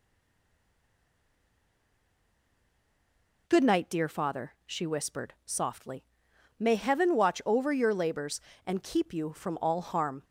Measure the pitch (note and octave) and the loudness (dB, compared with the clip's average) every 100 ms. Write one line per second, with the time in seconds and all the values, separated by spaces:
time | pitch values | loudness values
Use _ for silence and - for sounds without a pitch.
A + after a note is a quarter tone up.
0 | _ _ _ _ _ _ _ _ _ _ | _ _ _ _ _ _ _ _ _ _
1 | _ _ _ _ _ _ _ _ _ _ | _ _ _ _ _ _ _ _ _ _
2 | _ _ _ _ _ _ _ _ _ _ | _ _ _ _ _ _ _ _ _ _
3 | _ _ _ _ _ E4+ B3+ F#3 - E3+ | _ _ _ _ _ 4 6 4 2 -2
4 | D#3 - C#3+ C3+ B2+ _ - - E3 D3+ | -2 -2 -4 -4 -10 _ -12 -6 -4 -4
5 | - C#3 B2 - - - C#3+ - - C3 | -4 -8 -10 -14 -8 -4 -4 -6 -14 -14
6 | _ _ _ _ _ _ A3+ A3 G#3+ C#4 | _ _ _ _ _ _ 0 2 2 2
7 | F4+ C#4 F#3+ - - A#3 C4+ C#4 A3+ G3+ | 4 4 2 2 0 2 2 2 2 2
8 | E3 D3 D3 - - - - G3 - E4 | -2 -2 -6 -8 -12 -14 -6 -6 -2 -2
9 | E4 E3 D#3 D#3 F#3 D#3+ D#3+ E3+ F3 E3+ | -2 -4 -6 -6 -8 -2 -2 -2 -2 -2
10 | D3 C3+ _ | -2 -4 _